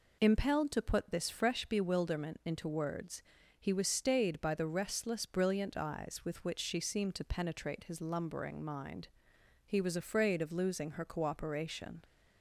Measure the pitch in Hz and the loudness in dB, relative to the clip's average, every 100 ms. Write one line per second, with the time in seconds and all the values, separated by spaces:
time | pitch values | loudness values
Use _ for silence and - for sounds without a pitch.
0 | _ _ 214 214 269 294 294 233 - - | _ _ 6 8 6 4 4 0 2 0
1 | - 170 - - 226 247 - 214 180 180 | 2 -4 -2 0 0 0 0 0 2 2
2 | 170 156 151 - 170 165 160 151 147 - | 2 -2 -4 -6 -4 -2 -2 0 0 -4
3 | 175 - - - - _ - 190 190 - | -8 -14 -14 -20 -20 _ 0 2 2 2
4 | - 262 202 160 160 156 160 170 202 - | 2 4 2 0 -2 0 0 0 -2 -4
5 | 233 226 - 185 185 196 196 - 156 - | -4 -4 -2 2 2 2 -2 -4 -4 -4
6 | - - - 170 180 - - 170 - 208 | -8 -6 -8 -4 -6 -4 -4 -2 -2 -2
7 | 202 - 185 - 175 160 147 - - 165 | -2 -4 -2 0 0 -2 -4 -6 -8 -6
8 | 160 170 165 151 147 147 151 143 135 - | -2 -2 -2 -2 -4 -6 -6 -6 -8 -10
9 | - _ _ - - - _ 202 185 170 | -14 _ _ -20 -20 -20 _ 0 2 -2
10 | - 220 214 170 156 170 190 180 151 147 | 0 2 4 2 0 0 0 0 -6 -6
11 | 165 - 151 160 160 147 160 - - 165 | -6 -2 -2 -2 -4 -2 -4 -6 -10 -14
12 | - _ _ _ | -18 _ _ _